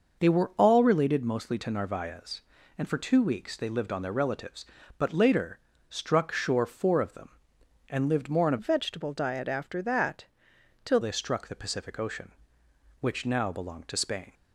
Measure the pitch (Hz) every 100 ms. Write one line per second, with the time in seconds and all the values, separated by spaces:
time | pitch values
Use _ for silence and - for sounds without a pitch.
0 | _ _ 170 170 - - 208 233 247 175
1 | 143 147 117 110 - 117 - 104 98 95
2 | 85 82 - - _ _ _ - 151 147
3 | - 262 208 101 - - 113 113 101 95
4 | 92 113 139 110 - - - - - -
5 | 139 160 240 190 82 - _ _ _ -
6 | - 160 160 - - 127 117 - 190 165
7 | 101 - - _ _ _ _ _ _ 135
8 | 139 156 135 156 165 120 107 320 - 165
9 | 147 147 139 131 127 135 147 180 202 247
10 | 151 - - _ _ _ _ _ - 247
11 | 110 - - 120 - - 101 101 - -
12 | 110 - - _ _ _ _ _ _ _
13 | 131 - 123 123 104 92 87 85 82 98
14 | - 101 90 _ _